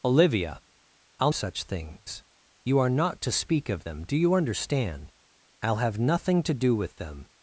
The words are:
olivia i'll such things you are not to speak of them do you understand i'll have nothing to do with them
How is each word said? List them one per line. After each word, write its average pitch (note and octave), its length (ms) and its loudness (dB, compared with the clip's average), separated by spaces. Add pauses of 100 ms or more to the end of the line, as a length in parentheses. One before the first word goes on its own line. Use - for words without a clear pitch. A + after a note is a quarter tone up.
olivia B2+ 580 4 (580)
i'll C3+ 140 2
such - 300 -6
things - 600 -10 (400)
you C3+ 140 2
are B2+ 100 4
not D3 320 0
to - 100 -4
speak - 380 -2
of F#2 160 -4
them D#2+ 220 -8
do C#3 120 -4
you F3 200 2
understand A2+ 760 -2 (480)
i'll A2 220 -2
have A2 160 0
nothing E3 460 2
to D#3 100 0
do B2 220 2
with G2 200 -4
them D2 300 -10 (160)